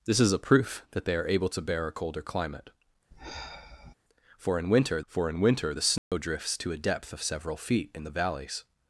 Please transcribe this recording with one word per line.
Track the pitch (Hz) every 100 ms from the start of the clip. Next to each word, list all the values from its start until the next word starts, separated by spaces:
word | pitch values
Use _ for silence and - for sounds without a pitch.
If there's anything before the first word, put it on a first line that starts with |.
This | - 110
is | 110
a | 92
proof | - 135 - - -
that | 98
they | -
are | 85 80
able | 95 90
to | -
bear | 82 82
a | 80
colder | - 85 78
climate; | - 95 80 71 - _ _ _ _ - - - - - - - - - _ _ _ -
for | - 87
in | 87
winter | 117 135 82 76
for | - 82
in | 82
winter | 107 127 78
the | 71
snow | - - _ 87
drifts | 82 78 - -
to | 90
a | 80
depth | 95 90 -
of | 82
several | - 78 80 76
feet | - 117 78
in | 82
the | 76
valleys. | 78 90 71 - - - _